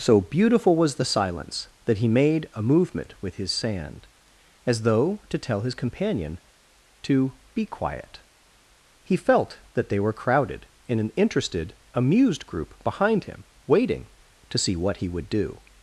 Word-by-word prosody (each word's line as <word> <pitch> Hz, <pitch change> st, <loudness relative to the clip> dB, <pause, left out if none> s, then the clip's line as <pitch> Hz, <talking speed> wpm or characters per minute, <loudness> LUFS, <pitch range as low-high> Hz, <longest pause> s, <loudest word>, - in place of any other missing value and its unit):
So 105 Hz, -, +7 dB
beautiful 195 Hz, -, +4 dB
was 160 Hz, -5 st, +3 dB
the 130 Hz, -, -1 dB
silence, 95 Hz, -8 st, -1 dB, 0.2 s
that 115 Hz, -4 st, +1 dB
he 120 Hz, -, +2 dB
made 150 Hz, +7 st, +3 dB
a 110 Hz, -, -5 dB
movement 165 Hz, +9 st, +1 dB
with 95 Hz, -3 st, -8 dB
his 95 Hz, -3 st, -2 dB
sand 95 Hz, -, -4 dB, 0.6 s
as 120 Hz, -3 st, +1 dB
though 115 Hz, -, +3 dB
to 170 Hz, -, -3 dB
tell 100 Hz, -9 st, -3 dB
his 125 Hz, +3 st, -4 dB
companion 120 Hz, -, -4 dB, 0.6 s
to 130 Hz, -1 st, +2 dB, 0.2 s
be 225 Hz, -, -2 dB
quiet. -, -, -8 dB, 0.8 s
He 185 Hz, -, +1 dB
felt 250 Hz, +4 st, +2 dB
that 120 Hz, -, -1 dB
they 100 Hz, -, 0 dB
were 110 Hz, +2 st, +1 dB
crowded -, -, 0 dB, 0.2 s
in 115 Hz, -3 st, 0 dB
an 110 Hz, 0 st, -3 dB
interested, 140 Hz, -, 0 dB, 0.2 s
amused 170 Hz, -, +3 dB
group -, -, -9 dB
behind 200 Hz, -1 st, +1 dB
him -, -, -15 dB, 0.2 s
waiting 60 Hz, -, +3 dB, 0.4 s
to -, -, -3 dB
see 100 Hz, -, +2 dB
what 95 Hz, +3 st, -2 dB
he 95 Hz, -, -4 dB
would 85 Hz, -1 st, -7 dB
do. -, -, -3 dB
125 Hz, 160 wpm, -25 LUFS, -, 0.8 s, So